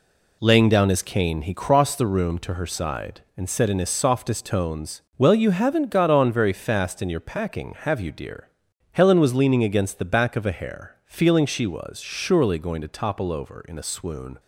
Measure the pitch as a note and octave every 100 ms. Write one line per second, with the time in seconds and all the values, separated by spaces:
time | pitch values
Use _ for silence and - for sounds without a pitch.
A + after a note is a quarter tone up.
0 | _ _ _ _ A2 A2+ A2+ G#2+ G2 F#2
1 | - G#2 E2+ D#2+ D#2+ F2+ - C#3 C#3+ -
2 | A2+ F#2+ F2 E2+ - F2+ E2 - D#2+ B1
3 | G1+ - _ - F2+ - A2 F#2+ F2 -
4 | C3+ B2 - A2 - G2+ E2 D#2 D#2+ -
5 | _ - C3+ A3 A3 F3+ B3 D#4+ C4+ G3
6 | E3+ D3 B2+ A#2 G#2+ F#2 - G#2+ F2+ -
7 | F#2 D#2+ - G3+ A3 - B1+ - D3 D3
8 | E2+ B1+ A1 - _ _ _ _ _ -
9 | F#3+ F3+ C#3+ B2+ C#3 B2+ A2 G2+ G2 -
10 | F2+ A2+ A#2+ A#2+ G#2 E2+ C#2+ - - _
11 | _ - E3+ E3 C#3+ - A2 D#2+ - -
12 | - - - F3+ A#2 E2 E2+ E2 D#2 -
13 | A2 - F#2 D#2 C2 G1+ - D#2 - -
14 | F2+ D2 B1+ C2